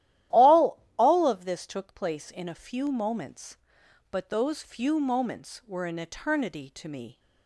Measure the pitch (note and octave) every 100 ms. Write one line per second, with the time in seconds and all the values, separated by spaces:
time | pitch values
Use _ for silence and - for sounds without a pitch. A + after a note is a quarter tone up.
0 | _ _ _ A3 C4+ E4 C4 - _ -
1 | B3 E4+ D#4 F#3+ F3+ F3 - G3 - -
2 | F3+ D3+ - - F3 D#3+ - B3 C#4+ B3+
3 | G#3 A3+ C3+ - - - _ _ _ _
4 | _ F#3+ - G#3+ C4+ D4+ - - C4 D#4
5 | C4+ B3 A#3+ G2+ - - - F3+ F3 E3+
6 | E3 - D4+ D4+ G#3+ D#3 C3+ - D#3+ C#3+
7 | A#2 _ _ _